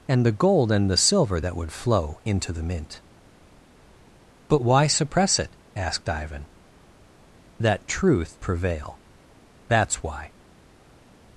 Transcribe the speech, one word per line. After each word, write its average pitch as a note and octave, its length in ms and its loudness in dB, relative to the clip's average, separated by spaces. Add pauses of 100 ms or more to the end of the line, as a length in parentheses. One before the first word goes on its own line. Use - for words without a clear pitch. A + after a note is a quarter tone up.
And B2 180 2
the A#2 60 4
gold C#3 400 2
and G2+ 180 4
the F2+ 80 2
silver A#2 420 2
that F2+ 160 -4
would E2+ 160 -6
flow F2+ 520 -2
into G2 300 -2
the D#2+ 100 -6
mint!" E2 380 -8 (1500)
"But D3 160 2
why C3 240 4
suppress F3 520 0
it?" - 180 -8 (180)
asked F2+ 320 -6
Ivan. D2+ 400 -8 (1120)
"That G#2+ 280 0
Truth A#2+ 520 0
prevail. E2+ 640 -4 (680)
That's A2 340 0
why." D#2 300 -10 (1080)